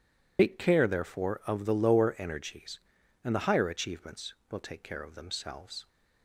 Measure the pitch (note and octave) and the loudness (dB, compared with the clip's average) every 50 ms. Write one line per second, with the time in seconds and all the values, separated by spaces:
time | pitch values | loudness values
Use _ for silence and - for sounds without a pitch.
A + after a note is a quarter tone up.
0 | _ _ _ _ _ _ _ - - - - - - F3+ F3 D#3+ B2+ G2+ F#2+ F2 | _ _ _ _ _ _ _ 2 2 2 2 -2 2 4 6 6 4 4 2 -2
1 | E2+ - - G2 F#2 F#2+ G#2+ - - - G#2+ G2+ G2+ G#2+ A2 G#2+ A2 A2+ A#2 A2+ | -4 -6 -6 -4 -2 -2 -2 -4 -4 -4 -4 -2 0 0 2 4 6 6 8 6
2 | A2 A2+ - - F#2+ F2 D#2 D2 - - - - _ - - - _ _ _ _ | 6 4 0 -4 -8 -6 -6 -8 -8 -12 -14 -14 _ -16 -18 -18 _ _ _ _
3 | _ _ _ _ _ B2 A2 G2 - - G#3 D#3 G2+ E2+ E2 - - - E2+ - | _ _ _ _ _ -2 -2 0 2 2 2 2 2 0 -2 -6 -6 -6 -8 -10
4 | - D#2 - - - - - _ _ _ A2 F#2+ - - E2+ D#2+ - - - D2+ | -12 -16 -16 -14 -14 -14 -16 _ _ _ -12 -12 -10 -12 -16 -16 -12 -12 -10 -10
5 | D2 D#2+ D#2+ D#2+ D#2+ F#2 - - - - C2+ D2+ F#2 - - - - _ _ _ | -10 -12 -14 -16 -12 -10 -10 -10 -8 -10 -12 -12 -14 -14 -14 -16 -16 _ _ _
6 | _ _ _ _ | _ _ _ _